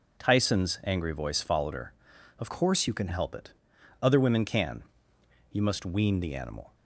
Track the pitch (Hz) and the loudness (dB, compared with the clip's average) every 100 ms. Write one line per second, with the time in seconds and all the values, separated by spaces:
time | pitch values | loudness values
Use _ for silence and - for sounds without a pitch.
0 | _ _ - 127 - 101 92 - - 95 | _ _ 4 6 6 2 2 -2 -2 -2
1 | 82 76 73 71 - 80 73 65 60 _ | -2 -2 -4 -4 0 0 0 -6 -12 _
2 | - - - - 117 - 180 190 - - | -20 -20 -20 -14 -12 -2 0 0 -2 -4
3 | 95 87 82 - - _ _ _ - _ | -4 -2 -4 -6 -16 _ _ _ -20 _
4 | 131 139 131 113 107 113 78 58 - _ | 4 4 4 2 2 0 -2 -6 -16 _
5 | _ _ _ _ _ 101 104 98 92 92 | _ _ _ _ _ -2 -2 -2 -4 0
6 | 107 95 85 67 60 55 - _ | 2 2 -2 -6 -8 -12 -16 _